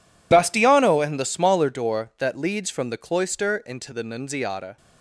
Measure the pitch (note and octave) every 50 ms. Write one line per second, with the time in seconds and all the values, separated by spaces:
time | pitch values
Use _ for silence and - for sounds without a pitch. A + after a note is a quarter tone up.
0 | _ _ _ _ _ _ E3+ E3+ F3 - - A3 A3 B3+ C#4 C#4+ C4 G#3 D#3+ D3
1 | D3 D3 D3+ C3+ C3+ - - - F3 F#3 F#3+ F3+ D#3 C3+ B2 C3+ A#2+ A2+ A2 A2
2 | A2+ A2+ _ _ C3+ C3 - C3+ D3 F#3 G3+ G#3+ F#3+ - - - B2+ B2 A2+ -
3 | - - E3+ F3+ F#3 F#3 - - G#3 G3+ G#3 G3+ - - B2+ B2+ - - B2+ A#2
4 | A2+ A2+ A2+ A#2+ C3+ C3+ C#3 C#3 B2 G2+ F#2+ F#2+ F#2+ F#2+ G#2 _ _ _ _ _